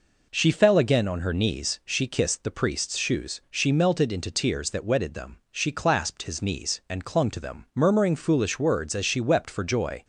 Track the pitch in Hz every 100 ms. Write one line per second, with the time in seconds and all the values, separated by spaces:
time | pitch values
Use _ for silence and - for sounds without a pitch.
0 | _ _ _ - 160 - 208 190 120 131
1 | 98 90 92 87 107 69 - - - -
2 | 131 - - - - - 113 - - -
3 | - 101 65 - _ - 143 147 180 175
4 | 135 95 104 - 131 73 76 92 101 131
5 | 80 76 64 64 _ - 151 - 165 127
6 | 78 - - 82 101 80 - - _ 92
7 | - - 117 - 69 69 - 120 165 214
8 | 196 156 - 151 104 - 135 98 78 101
9 | 95 127 117 160 - - 90 120 80 64